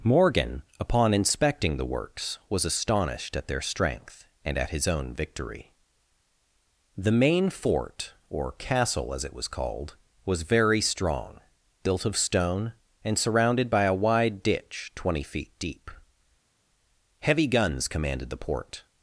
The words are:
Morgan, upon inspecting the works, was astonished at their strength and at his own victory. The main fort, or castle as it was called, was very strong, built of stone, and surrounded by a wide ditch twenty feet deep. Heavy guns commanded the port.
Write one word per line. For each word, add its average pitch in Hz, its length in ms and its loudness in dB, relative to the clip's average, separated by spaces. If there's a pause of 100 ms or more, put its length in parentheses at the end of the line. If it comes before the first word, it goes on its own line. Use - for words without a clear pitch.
Morgan, 107 600 4 (160)
upon 113 340 4
inspecting 101 640 2
the 65 80 -2
works, - 540 -8 (100)
was 92 160 0
astonished 85 720 -2
at 67 120 -4
their 69 140 -2
strength - 640 -4 (180)
and 71 140 -2
at 65 140 -2
his 76 160 -2
own 71 260 -2
victory. 60 600 -10 (1200)
The 98 140 2
main 165 400 4
fort, - 640 -4 (140)
or 65 260 -6
castle 113 600 -2
as 65 100 -6
it 69 100 -8
was 64 140 -10
called, 64 480 -6 (300)
was 92 160 0
very 110 400 4
strong, 78 600 -2 (420)
built 92 220 0
of 107 120 0
stone, 98 560 0 (300)
and 107 140 0
surrounded 120 520 2
by 107 140 4
a 95 100 4
wide 110 480 2
ditch - 540 -2
twenty 82 260 -2
feet - 380 -8
deep. - 320 -10 (1300)
Heavy - 260 2
guns 101 400 0
commanded 67 440 -4
the 67 80 -8
port. - 460 -6 (200)